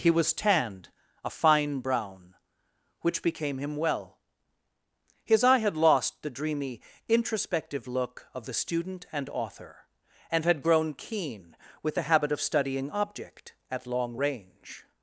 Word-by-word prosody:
He 170 - +5
was 165 -1 +4
tanned 125 - +1 0.3
a - - -3
fine 150 -3 +3
brown, 95 -8 -4 0.6
which 170 0 0
became 150 -5 -2
him 145 +2 -4
well. 160 +2 -2 1.0
His 220 0 +5
eye 260 +1 +8
had 210 -7 0
lost 160 0 +4
the 150 - -4
dreamy, 140 -3 -4 0.3
introspective 195 - 0
look 125 0 -4
of 125 -3 -9
the 125 - -6
student 175 +6 -2
and 145 -3 -4
author, - - -8 0.4
and 165 -1 +1
had 170 -5 +3
grown 160 -2 +3
keen 130 - -7 0.3
with 155 - -2
the - - +1
habit 150 -2 +3
of 150 - -1
studying 135 0 0
object 205 +2 -6 0.2
at 130 -1 -5
long 125 -1 -3
range. 130 -9 -5
150 Hz, 145 wpm, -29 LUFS, 130-170 Hz, 1.0 s, eye